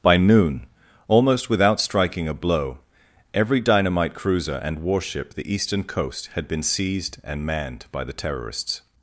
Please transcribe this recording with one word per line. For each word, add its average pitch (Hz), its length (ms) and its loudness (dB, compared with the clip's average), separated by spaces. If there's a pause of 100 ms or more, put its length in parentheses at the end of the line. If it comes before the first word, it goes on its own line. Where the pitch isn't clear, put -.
By 90 140 8
noon, 90 480 4 (420)
almost 123 400 4
without 101 320 4
striking 90 480 -2
a 76 60 -4
blow, 71 460 -2 (560)
every 113 260 2
dynamite 95 540 2
cruiser 85 420 -2
and 76 240 -6
warship 90 540 -4
the - 200 -6
eastern 98 300 -4
coast - 520 -8
had 80 120 -4
been 78 160 -4
seized 95 580 -4
and 73 240 -8
manned 73 460 -6
by 67 140 -6
the 64 80 -10
Terrorists. 62 680 -8 (220)